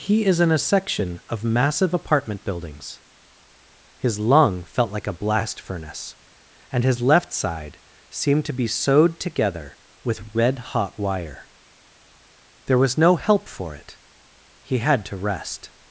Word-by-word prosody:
He 215 +2 +2
is 185 -3 +3
in 170 -1 +4
a 160 - +5
section 145 - 0
of 115 -2 -5
massive 145 +10 +2
apartment 135 - -1
buildings. 85 -7 -8 1.0
His 120 -5 -1
lung 110 - +4
felt 105 +6 -1
like 105 0 -6
a 105 - -3
blast 105 +4 -2
furnace 85 -5 -10 0.6
and 125 -2 0
his 125 -2 +1
left 150 +7 +4
side 80 -3 -4 0.3
seemed 145 +1 +1
to - - -3
be 125 -1 -2
sewed 145 +9 +3
together 100 - -3 0.3
with 115 -3 -3
red 120 +4 +2 0.2
hot 115 -6 -2
wire. 95 -7 -5 1.2
There 130 -2 +3
was 130 -1 +2
no 170 +3 +7
help 205 +4 +1
for 85 -5 -9
it, - - -19 0.6
he 130 - -2
had 125 -3 +2
to 100 - -8
rest. 95 -2 -5
115 Hz, 145 wpm, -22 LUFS, 100-150 Hz, 1.2 s, no